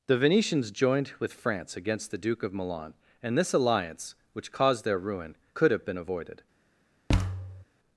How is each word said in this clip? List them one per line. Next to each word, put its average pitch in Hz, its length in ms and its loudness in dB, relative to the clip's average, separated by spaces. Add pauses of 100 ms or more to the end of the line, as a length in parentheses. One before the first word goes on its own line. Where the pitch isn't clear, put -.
The 131 100 6
Venetians 147 540 4
joined 131 480 2
with 117 120 -2
France 98 460 -6
against 101 320 -4
the 107 80 -6
Duke 110 240 -2
of 98 140 -6
Milan, 87 400 -6 (260)
and 120 160 0
this 180 160 0
alliance, 113 640 0 (180)
which - 180 -10
caused 131 320 2
their 101 140 0
ruin, 90 380 -6 (180)
could 160 180 4
have 101 140 0
been 95 120 -4
avoided. 85 440 -6 (1600)